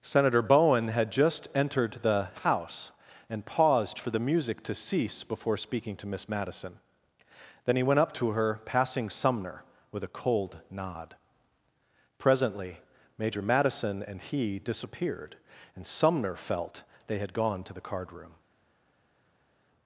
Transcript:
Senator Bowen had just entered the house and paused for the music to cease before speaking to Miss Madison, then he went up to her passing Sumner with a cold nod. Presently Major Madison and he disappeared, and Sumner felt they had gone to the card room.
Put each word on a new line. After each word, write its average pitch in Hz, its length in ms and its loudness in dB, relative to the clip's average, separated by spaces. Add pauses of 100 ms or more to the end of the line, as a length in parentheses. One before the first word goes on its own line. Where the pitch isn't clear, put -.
Senator 131 400 4
Bowen 131 460 6
had 110 240 0
just 147 420 2
entered 135 480 0
the 101 280 2 (120)
house 104 500 -2 (380)
and 107 160 -6
paused 135 540 2
for - 100 -6
the 110 100 0
music 131 440 0
to - 100 -6
cease - 500 -4
before 110 340 -2
speaking 110 400 -6
to 104 100 -10
Miss 98 200 -6
Madison, 95 520 -6 (880)
then 123 100 4
he 127 80 2
went 139 160 6
up 160 140 4
to 120 180 0
her 110 340 0
passing 127 420 0
Sumner 98 560 -2 (280)
with 104 120 -6
a 92 100 -12
cold 98 480 -2 (100)
nod. 92 440 -10 (1000)
Presently 101 600 2 (400)
Major 107 240 -2
Madison 117 580 2
and 101 200 -10
he 110 360 -2
disappeared, 101 760 -6 (400)
and 92 100 -12
Sumner 135 500 2
felt 85 460 -4 (240)
they 107 140 -2
had 98 140 -4
gone 107 300 0
to - 100 -14
the 90 80 -12
card 92 300 -6
room. 82 220 -16 (1500)